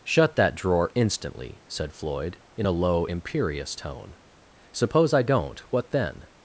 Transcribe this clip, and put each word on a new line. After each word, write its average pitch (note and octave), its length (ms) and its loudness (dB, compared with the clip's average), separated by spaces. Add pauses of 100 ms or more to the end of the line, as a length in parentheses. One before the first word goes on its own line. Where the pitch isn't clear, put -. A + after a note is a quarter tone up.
"Shut - 320 2
that F#2 200 4
drawer F2 400 2
instantly," D#2+ 720 -2
said D2+ 260 -8
Floyd, D2+ 460 -6 (180)
in G2 100 0
a F#2+ 60 4
low, E2+ 340 2
imperious E2+ 720 -4
tone. - 420 -12 (560)
"Suppose D#3 420 2
I C3+ 80 4
don't, G#2 380 0 (120)
what B2 180 -2
then?" F2 380 -4 (160)